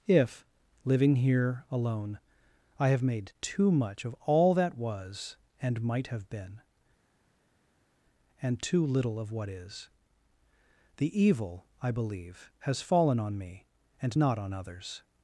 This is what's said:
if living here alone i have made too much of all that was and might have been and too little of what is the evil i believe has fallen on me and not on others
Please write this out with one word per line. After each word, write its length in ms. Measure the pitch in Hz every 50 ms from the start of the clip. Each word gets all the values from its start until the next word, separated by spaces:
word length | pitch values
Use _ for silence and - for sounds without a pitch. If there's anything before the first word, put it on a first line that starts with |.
| _
if 400 | - 190 165 123 - - - _ _ _ _ _ _ _ _ _
living 340 | 127 131 127 139 143 143
here 480 | 127 123 135 127 127 123 123 127 123 - _
alone 500 | 139 123 120 117 113 107 104 104 104 - _ _ _ _ _ _ _ _ _ _ _ -
i 100 | 143 131
have 140 | 135 127 127
made 300 | 131 120 110 95 - _ _
too 320 | - - - - 196 202
much 320 | 180 143 120 98 101 - -
of 120 | 120 117 _ -
all 300 | - 151 160 175 185 185
that 220 | 185 180 170 -
was 600 | 120 117 113 107 98 95 95 98 - - - - _ _ _ _ _
and 220 | - 127 120 113 113
might 240 | 117 117 127 127
have 220 | - 123 110 98 _
been 320 | - 104 95 95 101 110 _ _ _ _ _ _ _ _ _ _ _ _ _ _ _ _ _ _ _ _ _ _ _ _ _ _ _ _ _ _ _ _ _ _ _ _
and 220 | - 127 123 107
too 220 | - - - 180 160
little 340 | 139 131 135 123 117 107 110
of 100 | 110 107
what 200 | 113 113 104 98
is 400 | 95 92 90 98 - - - _ _ _ _ _ _ _ _ _ _ _ _ _ _ _ _ _ _ _ _ _ _
the 260 | - 143 160 - 208
evil 440 | 202 208 175 113 110 87 87 92 _ _ _ _
i 80 | - 127
believe 600 | 113 120 117 107 104 92 87 87 90 - - - _ _
has 200 | - 147 131 -
fallen 400 | - - 180 175 165 151 127 117
on 160 | 107 104 101
me 300 | 101 95 90 90 98 _ _ _ _ _ _ _ _
and 160 | - 123 107
not 240 | 151 151 135 117
on 160 | 104 101 95 98
others 480 | 95 92 92 87 90 - - - - _ _ _ _